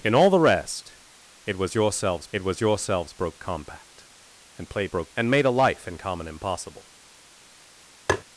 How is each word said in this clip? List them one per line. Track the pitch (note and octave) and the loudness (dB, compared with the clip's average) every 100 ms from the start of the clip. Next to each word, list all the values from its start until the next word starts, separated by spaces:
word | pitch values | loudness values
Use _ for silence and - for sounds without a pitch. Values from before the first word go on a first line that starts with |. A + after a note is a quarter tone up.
In | A2 | 4
all | A#2+ F#3+ | 6 6
the | F#3 | 6
rest, | D3 F2+ - - - - - - - - | 6 4 0 -12 -14 -20 -20 -20 -20 -12
"It | - F#2 | -8 -2
was | F#2 | 0
yourselves | A2+ G#2+ - G2 F2 - | 2 0 0 -2 -2 -6
it | G#2 | -6
was | F#2 F2+ | -4 0
yourselves | A2 G#2 - F#2 E2 | 0 0 0 -4 -4
broke | - F2 - | -6 -6 -6
compact | - E2 D2 - - - - - - - - - | -8 -8 -10 -18 -20 -20 -20 -20 -20 -20 -20 -16
and | A2 | -8
played | A2 | -6
broke, | F#2+ F#2 E2 - | -4 -4 -6 -4
"And | A#2 | 0
made | C#3 C3+ | 2 2
a | |
life | B2 B2+ - - | 2 2 0 -10
in | E2+ | -10
common | G2 F2 E2 | -8 -8 -10
impossible. | D#2+ G2 F2 - F2+ - - - - - - - - - - - - - - - | -8 -6 -6 -10 -18 -20 -20 -20 -20 -20 -20 -20 -20 -20 -20 -20 -10 -4 -4 -4